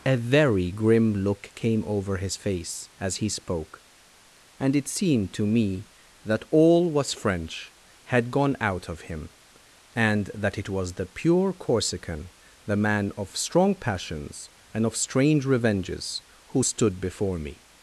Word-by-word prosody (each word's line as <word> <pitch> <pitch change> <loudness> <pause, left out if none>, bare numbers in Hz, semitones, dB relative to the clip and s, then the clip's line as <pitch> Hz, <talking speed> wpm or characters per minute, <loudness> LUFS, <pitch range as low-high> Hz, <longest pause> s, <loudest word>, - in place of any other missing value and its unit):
A 130 0 +3
very 120 -7 +3
grim 110 +2 +4
look 100 0 -3
came 110 -2 0
over 100 -2 -2
his 95 0 -4
face 90 -5 -5
as 95 -1 -2
he 110 - -2
spoke, 85 -4 -6 0.8
and 135 +1 +1
it 140 -1 +1
seemed 130 - +1
to 105 - -2
me 105 -4 0 0.4
that 110 +1 -1
all 170 +2 +6
was 145 -3 +1
French 85 -7 -4 0.3
had 125 -1 +1
gone 140 0 +2
out 95 -6 -2
of 85 - -10
him, 80 -2 -11 0.7
and 105 -3 +2
that 100 -1 -3
it 100 -1 -6
was 95 -2 -4
the 95 +1 -6
pure 175 - +2
Corsican, 85 - -2 0.3
the 100 - -1
man 105 -1 +1
of 100 -2 -8
strong 190 +4 +3
passions 90 - -7 0.2
and 110 +2 0
of 115 0 -2
strange 140 +4 +3
revenges, 115 -8 0 0.2
who 130 - +1
stood 105 -6 +1
before 95 0 -3
me. 75 -3 -12
105 Hz, 150 wpm, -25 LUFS, 95-130 Hz, 0.8 s, all